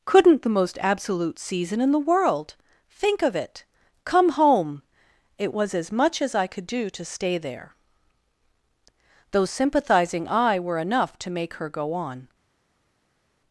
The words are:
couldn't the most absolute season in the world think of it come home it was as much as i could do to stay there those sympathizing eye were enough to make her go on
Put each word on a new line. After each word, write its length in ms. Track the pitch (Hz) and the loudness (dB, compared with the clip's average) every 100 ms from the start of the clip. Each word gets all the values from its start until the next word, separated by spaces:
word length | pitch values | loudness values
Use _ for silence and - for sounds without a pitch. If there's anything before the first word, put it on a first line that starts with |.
couldn't 360 | - 381 349 294 | 6 8 8 6
the 80 | 233 | 2
most 300 | 208 180 - | 0 0 -2
absolute 580 | 190 196 - 180 170 - | -2 -2 -2 -4 -4 -6
season 420 | - 180 170 214 | -8 -6 -4 0
in 120 | 269 | 2
the 80 | 294 | 2
world 560 | 285 359 339 147 156 - _ _ _ | 2 2 2 -2 -6 -20 _ _ _
think 320 | - 415 403 | -4 -2 0
of 140 | 294 | -2
it 300 | 180 - - _ _ _ _ | -2 -8 -14 _ _ _ _
come 260 | - 359 359 | 0 4 4
home 520 | 277 302 240 151 147 _ _ _ _ _ _ | 4 4 4 2 -8 _ _ _ _ _ _
it 160 | 196 | -4
was 220 | 208 208 | -2 -2
as 160 | 180 165 | -2 -4
much 300 | 220 311 - | 0 0 0
as 120 | 277 | -2
i 140 | 214 185 | -2 -2
could 180 | - | -6
do 240 | 175 247 208 | -6 -6 -6
to 160 | - | -8
stay 320 | 170 - 180 175 | -14 -4 -2 -2
there 380 | 156 117 - _ _ _ _ _ _ _ _ _ _ _ _ _ _ _ _ | -6 -12 -16 _ _ _ _ _ _ _ _ _ _ _ _ _ _ _ _
those 220 | 202 185 | 0 0
sympathizing 760 | - 269 285 277 190 175 175 165 | 0 0 0 2 2 2 -4 -2
eye 320 | 214 240 190 | 0 0 0
were 200 | 175 165 | -2 -4
enough 400 | 170 247 185 _ | -2 -2 -2 _
to 100 | 185 | -8
make 240 | 175 170 | -6 -8
her 140 | - 156 | -10 -10
go 240 | 156 151 | -6 -6
on 360 | 175 151 127 131 _ _ _ _ _ _ _ _ _ _ _ _ | -6 -8 -12 -18 _ _ _ _ _ _ _ _ _ _ _ _